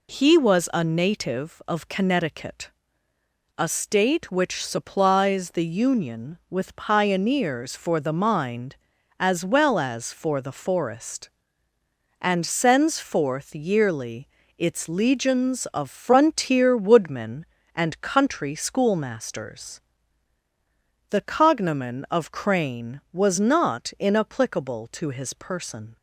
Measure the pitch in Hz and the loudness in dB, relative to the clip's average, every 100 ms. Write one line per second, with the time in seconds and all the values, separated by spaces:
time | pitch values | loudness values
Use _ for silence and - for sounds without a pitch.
0 | _ - 277 339 240 180 - 170 165 165 | _ 0 6 6 6 4 2 -2 0 2
1 | 180 208 - 120 151 - - 160 - - | 0 -2 -4 -6 -8 -12 -8 -8 -6 -2
2 | 190 180 160 - - - - _ _ _ | 0 2 0 -6 -16 -14 -20 _ _ _
3 | _ _ _ _ _ - 160 - - 208 | _ _ _ _ _ -6 -4 -4 0 2
4 | 226 320 - 180 180 - - 185 - - | 2 0 -2 -2 -2 -4 -6 -6 -4 2
5 | 190 190 196 196 180 - 170 175 254 254 | 4 4 2 0 -4 -4 -4 0 2 2
6 | 135 113 123 170 _ 180 - - - 214 | -2 -8 -12 -14 _ -6 -6 -10 0 2
7 | 208 190 202 277 180 123 127 - 175 165 | 2 0 0 0 -2 -4 -8 -8 -2 -2
8 | 151 156 214 196 127 120 123 - _ _ | 0 -2 0 0 -2 -6 -12 -16 _ _
9 | _ _ 185 180 185 269 302 202 131 117 | _ _ -2 0 0 2 4 2 -2 -6
10 | - - 165 139 131 - - 185 131 110 | -10 -6 -4 -4 -6 -8 -2 -2 -2 -8
11 | - - - _ _ _ _ _ _ _ | -14 -14 -16 _ _ _ _ _ _ _
12 | _ _ 180 175 165 - 247 262 311 - | _ _ -2 0 -2 2 4 6 4 -2
13 | - 196 139 131 - 156 156 208 208 151 | -4 0 0 -2 -8 -10 0 2 2 0
14 | 120 117 139 _ _ - 170 - - 170 | -6 -12 -16 _ _ -4 -4 -4 -6 0
15 | 240 262 262 254 254 254 - - 139 - | 2 2 2 0 0 -4 -6 -6 -6 -10
16 | - 254 311 - - 254 254 247 190 240 | 4 6 6 2 0 4 4 2 8 6
17 | 175 131 110 123 - _ _ - 165 - | 6 -8 -8 -10 -14 _ _ -2 -2 -2
18 | - 269 277 - 143 151 - - 240 180 | 0 2 2 -2 -8 -6 -4 0 2 0
19 | 135 110 - 117 107 - - - _ _ | -4 -8 -10 -10 -12 -14 -18 -20 _ _
20 | _ _ _ _ _ _ _ _ _ _ | _ _ _ _ _ _ _ _ _ _
21 | _ 208 - - 320 262 180 147 123 123 | _ -4 -4 2 4 4 0 -2 -6 -10
22 | - 170 - - 208 185 147 120 117 139 | -4 -4 -4 -4 0 0 -2 -6 -10 -14
23 | _ 175 202 180 214 320 269 120 - - | _ 0 0 2 2 2 0 -2 -10 -4
24 | 202 214 208 - 254 175 131 117 113 - | 0 0 -2 -2 -2 -2 -6 -8 -10 -8
25 | 147 127 131 - - 180 - 113 110 113 | -8 -6 -10 -12 -10 -10 -8 -12 -14 -16